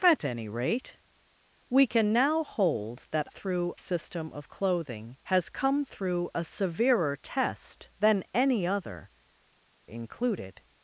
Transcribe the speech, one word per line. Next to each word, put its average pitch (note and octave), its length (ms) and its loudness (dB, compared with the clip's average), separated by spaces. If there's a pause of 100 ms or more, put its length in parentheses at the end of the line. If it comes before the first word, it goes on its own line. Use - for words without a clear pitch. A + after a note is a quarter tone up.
At E4+ 220 6
any A#2 240 -2
rate B2+ 480 -2 (720)
we C4+ 160 6
can G#3+ 260 2
now D4 320 2
hold B2 680 0
that D3+ 180 0
through F3+ 460 -4
system - 560 -6
of - 160 -12
clothing C3 760 -4
has F#3 260 0
come C#4 380 0
through F3+ 480 -2
a E3+ 100 0
severer F3+ 720 0
test - 720 -6 (100)
than G#3 240 4 (100)
any B3 320 2
other, C#3+ 440 -4 (760)
included. A#2 760 -4 (220)